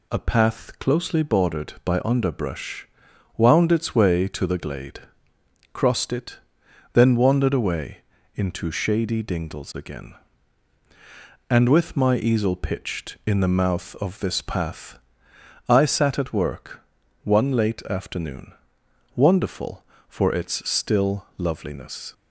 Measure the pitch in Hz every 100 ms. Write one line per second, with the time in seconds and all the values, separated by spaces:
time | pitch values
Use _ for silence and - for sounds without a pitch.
0 | _ 110 - 117 110 - - - - 160
1 | - 160 156 101 90 80 73 - - 90
2 | 110 123 98 76 71 - - - - _
3 | _ _ _ - 113 156 165 165 - 117
4 | 101 87 95 - 87 90 78 69 69 -
5 | - _ _ _ _ _ _ - 127 120
6 | - 120 - - _ _ _ - _ 120
7 | 127 120 127 139 135 135 104 85 71 -
8 | _ _ _ - 98 - 85 - - 107
9 | 113 113 107 85 80 76 71 - - 64
10 | - - _ _ _ _ _ _ _ _
11 | - - - _ _ 120 123 156 - -
12 | 131 127 113 113 101 90 - - - -
13 | - - - 101 92 92 92 87 - -
14 | 98 92 95 - - 98 80 - - -
15 | _ _ _ - - - - 123 151 -
16 | 143 139 131 107 82 - - - _ _
17 | _ _ - 104 135 127 107 113 - 92
18 | - 92 80 65 - - _ _ _ _
19 | _ - 143 190 104 - - - _ _
20 | _ - 95 90 85 - - - - 104
21 | 98 98 - - 87 82 76 69 65 -
22 | - _ _